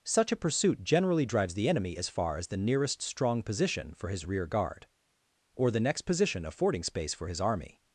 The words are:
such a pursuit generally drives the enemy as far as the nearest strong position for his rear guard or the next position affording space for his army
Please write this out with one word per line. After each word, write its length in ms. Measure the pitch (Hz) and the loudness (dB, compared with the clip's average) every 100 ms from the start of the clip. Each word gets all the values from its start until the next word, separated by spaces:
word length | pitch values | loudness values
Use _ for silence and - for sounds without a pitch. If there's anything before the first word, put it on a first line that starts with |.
such 260 | - - 226 | 2 2 2
a 100 | 220 | 0
pursuit 420 | 170 - 196 135 | 0 2 2 2
generally 440 | 95 156 185 165 127 | 2 4 4 2 2
drives 260 | 117 95 | 2 0
the 160 | 92 120 | 0 2
enemy 260 | 156 92 | 2 0
as 140 | 80 - | -4 -6
far 280 | - 82 76 | -2 -2 -2
as 100 | 87 | -4
the 100 | 98 | -2
nearest 460 | 104 135 139 - | 0 2 0 -4
strong 400 | - - 123 120 | -8 -2 0 0
position 500 | 107 104 185 - 78 | -2 -2 -2 -2 -8
for 160 | 78 87 | -8 -6
his 160 | 95 | -6
rear 220 | 80 98 82 | -2 -2 0
guard 400 | 107 87 - - _ _ _ _ _ _ - | 0 0 -4 -18 _ _ _ _ _ _ 0
or 140 | 127 | 2
the 100 | 113 | 4
next 220 | 120 - | 0 0
position 420 | - 85 101 95 | -2 0 0 0
affording 400 | 80 - 104 90 | -8 0 0 0
space 300 | - 87 76 | -4 -4 -4
for 160 | - 82 | -6 -6
his 120 | 82 | -2
army 400 | 101 104 - _ _ | 0 0 -6 _ _